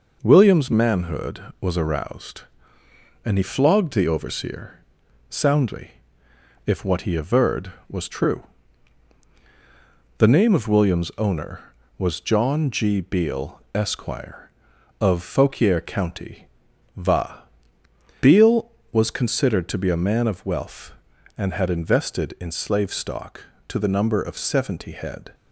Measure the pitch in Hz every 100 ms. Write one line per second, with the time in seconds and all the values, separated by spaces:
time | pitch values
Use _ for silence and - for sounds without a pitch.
0 | _ _ 107 160 208 175 131 113 117 98
1 | 85 80 - - - - 92 87 78 71
2 | 50 - - - - _ _ _ _ -
3 | _ _ - 98 95 - 143 208 170 110
4 | 82 78 64 - - - - - _ _
5 | _ _ _ - 143 147 131 - - _
6 | _ _ _ _ _ _ - 98 98 90
7 | 101 82 80 123 104 57 92 - _ 95
8 | - - 170 101 - _ _ _ _ _
9 | _ _ _ _ _ _ _ - _ _
10 | _ _ 110 147 233 160 107 104 101 87
11 | 82 - 107 82 50 - - _ _ -
12 | 92 - - 107 123 151 151 - 107 101
13 | 87 92 78 67 76 - _ 104 101 -
14 | - 64 - - - _ _ _ _ _
15 | 101 87 - - 139 - 107 85 - -
16 | 87 - - - - _ _ _ _ -
17 | 92 82 - - - _ _ _ _ _
18 | _ _ 139 190 220 233 - _ _ 113
19 | 113 - 120 - 131 107 87 92 92 85
20 | 92 113 117 95 - 80 65 - - -
21 | _ _ _ - 98 95 92 85 82 127
22 | - - 76 - 87 - - 104 101 -
23 | - 60 - - - _ - 107 101 98
24 | 110 107 82 - - 139 - 85 - 76
25 | 78 50 - - _